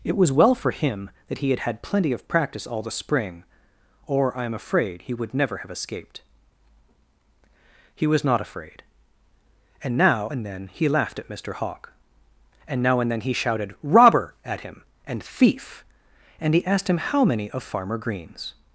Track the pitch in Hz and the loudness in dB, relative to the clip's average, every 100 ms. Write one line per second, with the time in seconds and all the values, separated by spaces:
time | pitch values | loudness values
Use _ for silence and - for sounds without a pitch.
0 | - - 165 135 214 254 131 - 139 101 | -2 4 4 6 6 6 -2 0 -2 -2
1 | 98 _ _ - 135 127 - 113 - 202 | -8 _ _ -4 -2 0 -2 -6 -2 0
2 | 165 123 - 165 147 107 - 113 110 - | 0 -2 0 -2 0 -6 -6 -6 -6 -10
3 | - 143 101 85 - _ _ _ _ _ | -2 -2 -2 -12 -20 _ _ _ _ _
4 | - 139 131 127 120 110 - 185 107 87 | -2 0 0 -2 -6 -6 0 0 0 -6
5 | - 120 113 131 135 98 95 90 - 95 | -8 -6 -4 -2 -2 -2 -10 -12 -8 -10
6 | - - _ _ _ _ _ _ _ _ | -10 -20 _ _ _ _ _ _ _ _
7 | _ _ _ _ _ _ _ _ _ - | _ _ _ _ _ _ _ _ _ -2
8 | 151 151 143 117 90 90 78 - _ _ | 2 2 4 0 0 -10 -12 -18 _ _
9 | _ _ _ _ _ _ _ _ 135 120 | _ _ _ _ _ _ _ _ -4 4
10 | 180 113 107 139 104 95 95 - 151 147 | 4 4 -2 -4 -6 -8 -12 -2 2 2
11 | 110 - - 104 - - 104 - - _ | 0 -6 -10 -10 -8 -6 -6 -6 -18 _
12 | _ _ _ _ _ _ - 131 127 127 | _ _ _ _ _ _ -6 0 2 2
13 | 120 117 120 120 123 110 98 98 143 196 | 0 -2 -2 -2 -2 -2 -6 -8 4 8
14 | 240 147 82 _ 127 101 98 - _ _ | 8 6 -2 _ -10 -8 -8 -16 _ _
15 | - 117 - - 254 262 - - - _ | -8 -8 -8 4 4 4 -10 -20 -20 _
16 | _ _ - - 156 165 180 196 - 175 | _ _ -20 -4 0 2 2 0 0 -2
17 | - 285 226 113 104 131 - 101 95 113 | 0 2 2 2 -2 -8 -6 -6 -4 -4
18 | 117 98 82 - - - _ | -4 -6 -8 -14 -14 -16 _